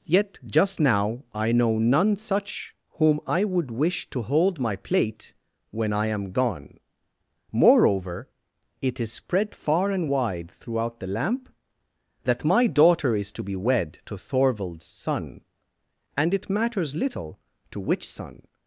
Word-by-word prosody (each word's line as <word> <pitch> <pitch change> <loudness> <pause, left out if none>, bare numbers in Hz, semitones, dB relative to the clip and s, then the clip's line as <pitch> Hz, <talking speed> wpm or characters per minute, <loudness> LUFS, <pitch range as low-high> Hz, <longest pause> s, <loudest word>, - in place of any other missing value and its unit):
Yet 195 +4 +1
just 195 -1 +3
now 115 -3 +2
I 110 +2 0
know 120 -2 +3
none 140 - +3
such 200 -1 -2 0.2
whom 155 -1 +4
I 185 - +1
would 180 - -1
wish 155 +9 -1
to 125 - -2
hold 160 - +1
my 115 -5 -1
plate 110 +3 -2 0.4
when 110 -1 -2
I 105 +1 0
am 100 -3 -3
gone. 105 - -2 0.7
Moreover, 95 -3 +4 0.5
it 130 -1 -2
is 115 -2 0
spread 200 - -1
far 175 +6 0
and 175 -7 -1
wide 95 -11 -2
throughout 115 0 -5
the 95 - -7
lamp 190 - -2 0.7
that - - 0
my 240 0 +4
daughter 150 - +4
is 100 0 -2
to - - -6
be 100 0 -5
wed 100 -5 0
to - - -8
Thorvald's 105 -11 -1
son, - - -2 0.7
and 160 +6 +1
it 195 0 -2
matters 205 - 0
little 270 +8 -4 0.3
to - - -7
which - - -1
son. - - -2
130 Hz, 150 wpm, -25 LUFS, 110-180 Hz, 0.7 s, whom